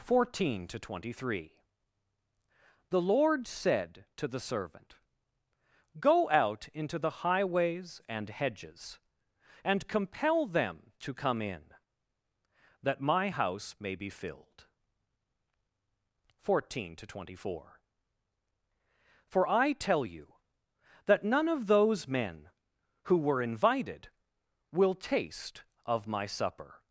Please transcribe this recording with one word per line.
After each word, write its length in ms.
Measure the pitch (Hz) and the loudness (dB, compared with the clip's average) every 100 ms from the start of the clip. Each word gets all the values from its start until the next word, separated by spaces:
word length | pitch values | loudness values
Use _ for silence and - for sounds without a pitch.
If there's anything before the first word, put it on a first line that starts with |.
Fourteen 640 | - 247 240 - 175 101 87 | 4 2 2 0 -2 -2 -6
to 120 | 113 | -10
twenty 440 | - 95 113 113 | -8 -8 -8 -6
three 380 | 127 98 78 _ _ _ _ _ _ _ _ _ _ _ _ _ _ | -4 -4 -6 _ _ _ _ _ _ _ _ _ _ _ _ _ _
"The 120 | 185 | 0
lord 440 | 180 233 311 302 | 4 4 4 2
said 640 | 233 - 190 117 87 90 - | -4 -2 0 0 -2 -12 -20
to 120 | - 139 | -8 -6
the 120 | 123 | -6
servant, 560 | - 113 87 - _ - _ _ _ _ _ _ _ _ _ 156 | -4 -4 -4 -12 _ -20 _ _ _ _ _ _ _ _ _ 0
'Go 280 | 269 339 330 | 4 6 6
out 360 | 156 107 110 - | 4 4 0 -10
into 280 | 151 151 165 | -8 -4 -2
the 240 | 156 - | -2 0
highways 800 | 170 185 196 175 170 170 175 - - | 0 2 2 2 0 -2 -12 -18 -8
and 180 | 110 104 | -6 -6
hedges, 720 | - 139 107 80 78 - - _ _ _ _ _ - | -2 -4 -4 -16 -16 -18 -18 _ _ _ _ _ -8
and 280 | 185 196 - | -2 -2 0
compel 560 | 214 190 - 302 330 269 | -2 -2 -2 2 2 2
them 480 | 165 110 82 - _ | 0 0 -4 -18 _
to 140 | - | -12
come 280 | 127 143 117 | -4 -2 -2
in, 320 | 107 85 73 - _ _ _ _ _ _ _ _ _ _ | -4 -8 -14 -20 _ _ _ _ _ _ _ _ _ _
that 200 | 135 135 | -4 -2
my 280 | 139 175 196 | 0 0 0
house 480 | 143 98 98 - - | -2 -2 -4 -12 -10
may 160 | 101 | -8
be 160 | 92 101 | -8 -10
filled. 560 | - 87 71 _ - _ _ _ _ _ _ _ _ _ _ _ _ _ _ _ _ _ _ | -10 -12 -12 _ -20 _ _ _ _ _ _ _ _ _ _ _ _ _ _ _ _ _ _
Fourteen 580 | - 180 - 135 90 82 | 0 0 0 -10 -8 -12
to 100 | 104 | -14
twenty 440 | 101 90 90 101 | -12 -12 -8 -8
four 300 | 82 - - _ _ _ _ _ _ _ _ _ _ _ _ _ _ | -8 -10 -20 _ _ _ _ _ _ _ _ _ _ _ _ _ _
For 220 | _ 190 156 | _ 2 4
I 260 | 208 277 | 4 2
tell 320 | - - 165 | 0 0 0
you 300 | 113 82 73 _ _ _ _ _ _ - - | 0 -8 -18 _ _ _ _ _ _ -10 4
that 180 | 202 | 4
none 240 | 202 262 320 | 4 2 2
of 160 | 311 | -2
those 420 | 202 208 214 208 - | 4 4 6 2 -2
men 440 | 131 104 80 78 _ _ _ _ _ | -2 -2 -8 -20 _ _ _ _ _
who 120 | - 180 | 2 2
were 240 | 147 131 | 4 0
invited 680 | 120 113 214 262 170 82 - _ _ _ _ _ _ | -2 2 4 2 -4 -10 -18 _ _ _ _ _ _
will 220 | 160 190 | 2 2
taste 680 | 185 - 262 85 - - - - _ - | 2 -2 -2 -2 -10 -14 -16 -20 _ -2
of 200 | 113 107 | -2 0
my 200 | 107 101 | -4 -4
supper.'" 560 | - 98 - 73 - _ | -2 -4 -4 -18 -18 _